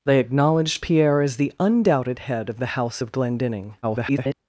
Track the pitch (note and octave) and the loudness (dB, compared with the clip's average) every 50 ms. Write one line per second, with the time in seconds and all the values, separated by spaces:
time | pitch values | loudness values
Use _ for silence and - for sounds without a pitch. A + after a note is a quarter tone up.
0 | _ C#3+ C#3 C3+ A#2+ A2+ C3 C#3+ C#3+ D#3 D#3+ E3 D#3+ D#3 - - - - E3+ D#3 | _ 4 4 4 2 2 0 2 2 4 4 2 0 0 -4 -6 -2 0 2 4
1 | D#3 D3 C#3+ C#3+ C#3+ C#3+ B2 A2+ C#3+ C#3 - - F#3 G3+ A3+ A#3+ A3 G3 D3+ C3 | 4 4 4 2 2 0 0 -2 -2 -4 -2 -2 0 2 2 4 4 4 2 2
2 | B2+ B2+ B2+ A#2 - C3 B2+ A2+ A2 A2+ A2 A2+ B2+ A#2 - C3+ B2 A#2+ - - | 0 -4 -6 -6 -6 -6 -6 -4 -4 -6 -6 -6 -6 -4 -2 -2 -4 -4 -4 -6
3 | C3 A2 - C3 B2+ A#2+ A#2+ A#2 B2+ A#2+ A2+ G2+ F#2+ G#2+ A2 _ - A2+ A2 A#2+ | -8 -6 -2 -2 -2 0 0 -2 -2 -2 -2 -6 -8 -12 -14 _ -4 -2 -2 -2
4 | A2+ - C#3 C#3+ B2+ C3+ C#3+ _ _ | 0 -2 -2 0 0 -4 -6 _ _